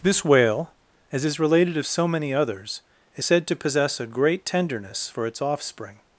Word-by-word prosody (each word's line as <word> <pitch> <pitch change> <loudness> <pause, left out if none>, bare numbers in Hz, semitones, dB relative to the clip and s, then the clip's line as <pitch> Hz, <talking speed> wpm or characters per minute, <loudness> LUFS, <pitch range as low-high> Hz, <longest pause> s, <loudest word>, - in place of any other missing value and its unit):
This 195 0 +3
whale, 140 +3 +4 0.4
as 135 +1 -3
is 150 0 -1
related 165 +2 +3
of 145 - -2
so 170 0 +1
many 155 -5 -2
others, 110 -9 -3 0.3
is - - -3
said 170 -1 +3
to 175 - -1
possess 145 -2 0
a 120 - -6
great 145 +10 0
tenderness 125 - -3
for 115 - -5
its 115 - -6
offspring. 115 -7 -5
145 Hz, 185 wpm, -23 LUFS, 125-165 Hz, 0.4 s, whale